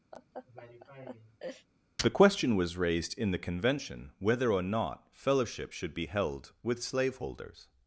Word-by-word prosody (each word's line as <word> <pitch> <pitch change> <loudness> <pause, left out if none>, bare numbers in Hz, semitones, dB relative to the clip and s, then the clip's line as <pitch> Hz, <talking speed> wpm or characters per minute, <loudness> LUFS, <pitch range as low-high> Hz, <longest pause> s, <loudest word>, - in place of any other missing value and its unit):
The - - +6
question 200 - +6
was 90 0 -1
raised 85 -2 0
in 105 -4 0
the 90 - 0
convention 90 - -3
whether 115 +4 +2
or 95 - +2
not 110 +4 -3
fellowship 135 -4 -1
should - - -8
be - - -3
held 70 -3 -4
with 120 +1 -2
slaveholders. 130 +1 -4
110 Hz, 120 wpm, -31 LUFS, 90-130 Hz, -, The